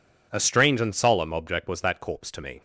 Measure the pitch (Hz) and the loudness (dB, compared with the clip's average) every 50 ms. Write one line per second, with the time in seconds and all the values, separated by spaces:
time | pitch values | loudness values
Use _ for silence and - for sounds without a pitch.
0 | _ _ _ _ _ _ - 107 - - - 120 135 147 139 113 117 110 101 - | _ _ _ _ _ _ -4 -2 -2 2 4 4 4 4 4 2 0 -2 -2 2
1 | - 120 113 90 80 80 80 82 82 - 90 82 - - 90 - - 92 87 - | 4 4 4 4 2 -2 -4 -6 -4 -2 -4 -4 -4 -4 -6 -2 -2 -4 -4 -4
2 | - - 78 - - - - - 78 67 60 - | -6 -8 -8 -8 -10 -14 -14 -12 -12 -12 -14 -14